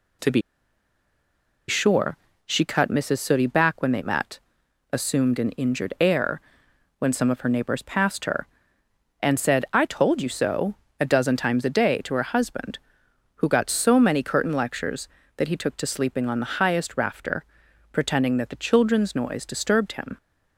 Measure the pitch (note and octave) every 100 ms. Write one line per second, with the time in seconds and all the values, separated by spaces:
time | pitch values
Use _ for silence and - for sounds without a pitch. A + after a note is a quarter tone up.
0 | _ _ C#3 B2+ - _ _ _ _ _
1 | _ _ _ _ _ _ - - G#3 F3
2 | - - _ _ - - E3 - - C#3+
3 | - C3+ - C3+ B2+ D#3+ D#3+ - C3+ A#2
4 | G2+ F2 - - _ _ _ _ _ C3
5 | - C#3+ B2+ B2 A#2 - B2+ B2+ F#2+ -
6 | F3+ D#3 - - _ _ _ _ _ _
7 | C3+ B2+ B2+ B2 B2 B2 - B2 - G3
8 | G3 - - - - _ _ _ _ _
9 | _ _ C#3 C#3 - C3+ - A#3+ D#4 -
10 | D#3 D4+ C#3 - G2+ F2 G3 - _ _
11 | C#3+ C3+ C3 B2+ B2 B2 B2+ E3+ A3 C3
12 | - B2+ B2+ A#3+ A#3 - - - _ _
13 | _ _ _ _ D#3 B2+ - - - B3+
14 | A3+ D3 - D3+ E3 C#3+ A#2+ - - -
15 | - _ _ - D#3 E3+ D#3 - C#3+ -
16 | C3 - B2 A#2+ A#2+ - F#3 E3+ - -
17 | G#2+ - - - _ _ _ _ _ -
18 | D3 C#3+ C3 B2 A#2+ - - A#3 A3 A3+
19 | G3+ C3 A#2+ - - - - G#3+ G3+ -
20 | - - _ _ _